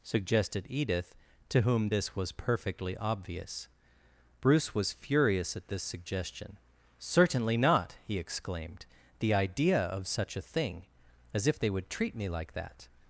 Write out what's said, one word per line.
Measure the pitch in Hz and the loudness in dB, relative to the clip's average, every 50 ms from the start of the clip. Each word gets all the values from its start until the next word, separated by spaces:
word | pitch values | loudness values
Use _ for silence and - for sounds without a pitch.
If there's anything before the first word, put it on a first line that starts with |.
| _ | _
suggested | - - 113 95 - 113 107 98 - - 101 92 - | 0 -2 -2 2 4 2 2 2 2 -2 -6 -6 -4
Edith, | 127 139 151 107 90 87 87 - - - - - - _ - _ | -4 -2 0 0 0 -2 -2 -6 -16 -20 -20 -20 -20 _ -12 _
to | - 131 | 2 4
whom | 98 123 123 113 110 | 4 6 4 2 2
this | 104 107 104 - - - | 2 2 0 0 0 -4
was | 98 92 - | -4 -4 -4
perfectly | - - - - 120 - - 101 90 - 95 92 95 | -6 -6 -2 -2 -2 0 -2 -6 -6 -4 -6 -6 -6
obvious. | - 107 107 110 101 92 - 85 85 87 - - - - - _ _ _ _ _ _ _ _ _ _ _ _ _ _ | -4 -2 -2 -2 -4 -4 -8 -8 -8 -8 -10 -12 -12 -14 -16 _ _ _ _ _ _ _ _ _ _ _ _ _ _
Bruce | - 131 151 160 - - - | 4 4 4 4 2 0 -2
was | 107 98 - - | -2 -2 -2 -6
furious | - - - 135 151 143 113 98 92 87 - - | -8 -6 0 2 4 4 4 2 2 -2 -4 -8
at | - - | -10 -8
this | - 101 92 - | -6 -8 -6 -6
suggestion. | - - 90 85 - - 92 92 - - - - - 101 - _ _ _ _ _ _ _ | -8 -10 -10 -8 -4 -4 -4 -4 -6 -10 -12 -14 -14 -16 -20 _ _ _ _ _ _ _
'Certainly | _ - - - 170 180 170 - 127 113 113 117 | _ -12 2 6 6 6 6 4 0 2 2 2
not!' | 113 127 151 170 110 87 - - - - | 4 4 4 4 4 2 -2 -14 -18 -8
he | - 107 | -4 -4
exclaimed. | 95 85 - - - - - 90 82 80 80 90 - - _ - - - _ _ _ | -4 -4 -4 -10 -8 -6 -6 -6 -6 -6 -8 -12 -14 -18 _ -20 -20 -20 _ _ _
'The | 113 110 107 | 2 4 4
idea | 98 98 92 90 - 147 180 190 120 | 4 2 2 0 2 2 4 4 2
of | 92 90 92 98 95 | 2 0 -2 -6 -4
such | - - - 98 - - | -4 -2 -2 -2 -2 -4
a | 98 | -8
thing. | - - - 165 156 104 90 85 - _ _ - - - - - - - - | -8 -4 -2 -2 -2 -2 -4 -8 -14 _ _ -20 -20 -20 -20 -20 -18 -4 -2
As | 107 98 | 2 2
if | - - - | 2 0 2
they | - 107 | 0 0
would | 95 95 92 - | 0 0 -4 -6
treat | - - 220 233 - | -4 -4 -4 -4 -2
me | 117 104 92 | -4 -4 -2
like | 85 82 82 - | -2 -4 -6 -6
that! | - 85 82 85 - - - - - - - | -8 -8 -8 -8 -12 -18 -20 -20 -20 -20 -20